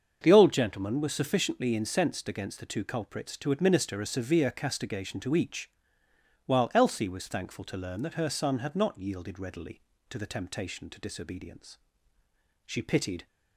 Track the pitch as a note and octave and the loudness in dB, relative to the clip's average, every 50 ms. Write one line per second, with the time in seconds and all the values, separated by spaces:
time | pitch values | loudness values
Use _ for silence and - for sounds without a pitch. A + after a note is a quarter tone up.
0 | _ _ _ _ - D#3+ F#3+ G#3+ G3 D3+ - D3 A#2+ G2+ - G2+ F#2+ G2+ A#2 C#3+ | _ _ _ _ 6 10 12 12 10 10 8 2 0 0 -2 -4 -4 -2 -2 -2
1 | D3+ C#3+ - - C#3+ - - F#3 - - - - B2+ B2 A2+ A2 A2 - - F#3 | -2 -2 -2 -2 -2 0 0 0 0 -2 -4 -2 0 0 0 0 -2 0 0 2
2 | F3 E3+ - - - - G2 - G2 G2+ - - - - - A#2 G2 - - A#2+ | 2 2 -2 -4 -8 -8 -6 -6 -8 -8 -8 -12 -12 -6 -4 -4 -4 -4 -6 -6
3 | G2+ _ - G#2+ - - - - - D3 C#3 C#3 F3 F#3+ F#3 C#3 - - G#2 G2+ | -6 _ -10 -10 -10 -10 -12 -6 -2 -2 0 4 6 6 6 6 2 0 -4 -6
4 | G#2 - - C#3 A#2 B2 E3 E3+ C#3+ B2+ - - - C3+ - - - G#2+ A2 G2 | -4 -4 -4 -4 0 2 2 4 4 2 0 -4 -4 -4 -4 -4 -6 -6 -6 -6
5 | G2 - - G2 - B2+ D3 F3 - - - - - _ _ _ _ _ _ _ | -6 -8 -8 -6 -4 0 0 0 0 0 -6 -12 -12 _ _ _ _ _ _ _
6 | _ _ _ _ _ _ _ _ _ - C3 B2+ A#2+ - - A#3 B3+ - - - | _ _ _ _ _ _ _ _ _ 2 4 4 4 4 6 6 6 6 4 -2
7 | A2+ F#2 F#2 F#2 - - - G2 F2+ - - - F#2+ - - F#2+ F2+ F2+ F2+ G2 | -4 -4 -4 -8 -8 -6 -6 -6 -6 -6 -10 -14 -12 -8 -8 -8 -6 -6 -6 -6
8 | C3+ D#3+ - E3 E3 D3 - - D#3 C#3+ C3+ A#2+ B2 D3 - F#3+ G#3+ G#3 - - | -6 -6 -4 -4 -4 -2 -2 -2 -2 0 0 -2 -4 -4 -2 -2 -2 -2 -2 -6
9 | F#2 G2 F#2+ F2+ F2 G2 F2+ F#2 F#2+ F#2 - E2+ E2 E2+ - _ _ _ _ _ | -8 -6 -6 -6 -8 -10 -10 -8 -10 -10 -8 -10 -12 -12 -14 _ _ _ _ _
10 | _ _ - A2+ G#2 - - G2+ F#2 F2 - - G2 F2 - - - - - G2+ | _ _ -8 -8 -8 -6 -6 -8 -8 -6 -8 -8 -8 -8 -10 -12 -12 -14 -14 -10
11 | - G#2 - - F2 E2+ F#2 F2+ - - - - - - - _ _ _ _ _ | -10 -10 -10 -10 -10 -10 -10 -10 -12 -14 -16 -18 -20 -20 -20 _ _ _ _ _
12 | _ _ _ _ _ _ _ _ _ _ _ _ _ - - B2 - - - C#3+ | _ _ _ _ _ _ _ _ _ _ _ _ _ -6 -6 -6 -2 0 0 0
13 | - - F#2 E2+ - _ _ _ _ _ _ | 0 0 -6 -8 -10 _ _ _ _ _ _